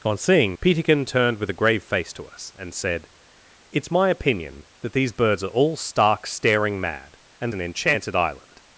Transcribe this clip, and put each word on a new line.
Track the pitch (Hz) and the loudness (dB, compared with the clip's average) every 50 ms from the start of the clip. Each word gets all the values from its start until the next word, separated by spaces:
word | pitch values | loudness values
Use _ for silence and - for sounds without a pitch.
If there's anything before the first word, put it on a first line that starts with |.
| - | 0
On | 110 107 | -2 -2
seeing | - - - 190 170 117 98 90 - | 0 2 4 4 6 4 2 0 2
Peterkin | - 185 175 160 156 - 156 143 135 | 2 2 2 4 2 2 2 2 2
turned | - - 127 123 120 117 104 | 0 2 2 2 2 0 -2
with | 107 95 | -4 -6
a | 92 - | -2 2
grave | 104 113 113 104 - | 2 2 2 2 -2
face | - 107 92 85 - - | -2 -2 -2 -2 -4 -10
to | - - | -14 -16
us | - - - - - - - | -16 -16 -18 -18 -18 -16 -14
and | 95 87 82 | -14 -12 -10
said, | - - 92 85 82 - - _ - _ _ _ - - - - - - _ | -6 -4 -2 -4 -4 -6 -12 _ -20 _ _ _ -20 -20 -20 -20 -20 -20 _
"It's | - 143 - - | -6 -6 -4 0
my | 165 180 190 190 | 0 2 2 2
opinion | 175 - - 160 117 90 80 69 67 71 - _ _ _ | 0 0 0 -2 0 0 -6 -10 -14 -18 -20 _ _ _
that | - 120 - | -10 -4 -2
these | 135 135 123 | 0 -2 0
birds | - - 117 110 104 87 95 | 0 0 2 2 2 0 -2
are | 95 - | -2 2
all | 120 143 160 160 | 2 2 2 0
stark, | - - - - - 107 107 107 - - | -4 -10 -4 2 4 4 4 4 0 -2
staring | - - - - 117 107 107 107 104 101 95 | -12 -10 -2 2 2 2 2 2 0 -2 -2
mad, | 90 85 78 69 67 76 - - _ _ _ _ | -4 -4 -4 -6 -14 -20 -20 -20 _ _ _ _
and | 123 120 110 | -6 -6 -4
an | 95 | -4
enchanted | 87 85 85 - - 170 147 104 - 110 90 | -6 -6 -6 -2 0 0 0 0 -2 -2 0
island. | 92 85 78 71 64 - _ - - _ _ _ | 0 0 0 -2 -8 -18 _ -20 -20 _ _ _